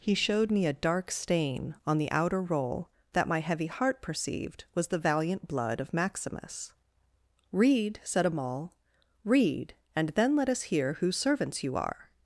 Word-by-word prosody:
He 205 - +2
showed 215 +2 +3
me 205 -4 +3
a 150 - +2
dark 165 +6 -1
stain 155 -3 -1
on 155 +1 +2
the 150 -2 -1
outer 175 +4 +2
roll 165 -1 -2 0.2
that 175 - +3
my 165 -1 +1
heavy 160 0 -2
heart 260 +9 0
perceived 160 -2 -5
was 170 -1 0
the 180 - 0
valiant 165 +3 0
blood 120 -7 -2
of 135 +3 -7
Maximus. 175 +4 -4 0.8
'"Read!" 220 0 +4
said 180 -2 +2
Amal. 150 0 -3 0.5
"Read, 250 +4 +3 0.2
and 155 0 +1
then 240 +7 +5
let 275 -3 +3
us 250 -5 -1
hear 145 -3 +2
whose 180 +2 0
servants 280 +6 0
you - - -3
are!" - - -4
175 Hz, 165 wpm, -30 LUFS, 155-210 Hz, 0.8 s, then